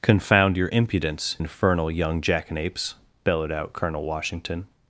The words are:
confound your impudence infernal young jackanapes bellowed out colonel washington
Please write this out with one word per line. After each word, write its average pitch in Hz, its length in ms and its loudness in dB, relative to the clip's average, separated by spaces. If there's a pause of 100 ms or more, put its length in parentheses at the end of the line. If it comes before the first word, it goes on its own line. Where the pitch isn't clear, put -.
confound 98 560 6
your 90 120 0
impudence 90 680 -2
infernal 82 540 0
young 82 300 -2
jackanapes 80 760 -4 (300)
bellowed 80 260 0
out 76 220 -6
colonel 78 320 -4
washington 85 640 -6 (220)